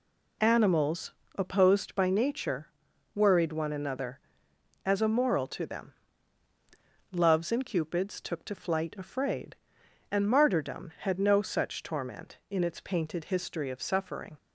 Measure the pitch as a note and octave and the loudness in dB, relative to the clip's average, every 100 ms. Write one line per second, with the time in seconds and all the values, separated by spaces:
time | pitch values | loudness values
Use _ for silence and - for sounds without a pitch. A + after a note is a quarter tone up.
0 | _ _ _ _ A3 A#3 G#3 E3 D3 E3+ | _ _ _ _ 2 4 4 4 2 -2
1 | - _ _ - - G3 F#3 G3 - - | -8 _ _ -6 -2 4 6 6 0 -2
2 | F#3 G3 C4+ C#4 - C3+ D#3 _ _ _ | 0 2 0 -2 -4 -4 -8 _ _ _
3 | _ G3+ G#3 F3+ D#3+ D#3 D3+ D3 D3 C3+ | _ 2 4 4 2 -2 -4 -2 -4 -4
4 | B2+ C3 _ _ _ _ _ _ F#3 G3 | -6 -8 _ _ _ _ _ _ -2 2
5 | A3 A3 B3+ E3 C3 - D#3+ D2+ - _ | 2 2 2 0 -2 -6 -6 -6 -12 _
6 | _ _ _ _ _ _ _ - _ _ | _ _ _ _ _ _ _ -20 _ _
7 | _ F3 E3+ D#3+ E3+ A#3 C4 F3 D#3 F3 | _ 2 4 4 2 -4 -2 -2 -2 -2
8 | G3 - - E3+ - G3 - D#3+ E3 G3+ | -4 -8 -8 -10 -8 -10 -4 -2 -2 -8
9 | F3+ - C4+ C3+ - - _ _ _ _ | -8 -4 -2 -4 -8 -18 _ _ _ _
10 | _ G3+ G3+ B3+ D4+ F3+ D3 B2+ E3 - | _ 0 2 4 4 2 -2 -10 -12 -6
11 | G3+ F3+ G3+ G3+ G3+ - C3+ - - D#3 | -4 0 4 4 2 -2 -2 -6 -6 -6
12 | B2+ G2+ - - _ G3 E3+ - - F3+ | -4 -10 -14 -20 _ -2 -2 -4 -4 -2
13 | D#3+ F3 - F#3 - E3 C#3 B2+ - F#3+ | -2 -6 -4 -4 -4 -6 -4 -4 -2 -4
14 | - C3+ C3+ D3+ _ | -4 -10 -10 -16 _